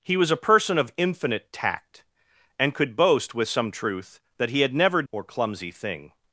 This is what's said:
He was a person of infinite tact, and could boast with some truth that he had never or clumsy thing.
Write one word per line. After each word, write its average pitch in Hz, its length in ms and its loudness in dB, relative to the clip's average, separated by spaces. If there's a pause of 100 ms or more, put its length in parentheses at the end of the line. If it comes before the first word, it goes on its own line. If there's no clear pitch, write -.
He 185 140 0
was 170 140 2
a 160 60 4
person 208 400 4
of 135 200 0
infinite 165 560 -2
tact, - 500 -6 (540)
and 139 160 0
could 131 220 -2
boast 151 400 2
with 117 140 -2
some 117 220 -2
truth 95 480 -6 (180)
that 120 120 -2
he 139 120 0
had 131 120 2
never 175 360 2
or 101 140 -8
clumsy 101 480 -4
thing. 80 420 -10 (180)